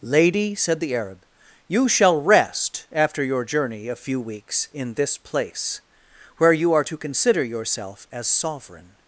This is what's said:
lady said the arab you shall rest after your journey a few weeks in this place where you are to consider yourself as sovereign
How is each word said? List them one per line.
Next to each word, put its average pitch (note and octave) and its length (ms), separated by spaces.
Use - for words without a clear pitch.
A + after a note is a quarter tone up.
lady F3 540
said E3 240
the D3 160
arab F#2+ 300
you B3 200
shall F3+ 320
rest - 720
after D3+ 320
your C3 220
journey A2+ 420
a A#2+ 80
few C3 240
weeks A2 520
in B2 240
this C#3+ 220
place - 640
where E3 160
you E3 200
are D3+ 100
to D3 160
consider D#3 460
yourself A2 680
as A#2+ 160
sovereign G2 680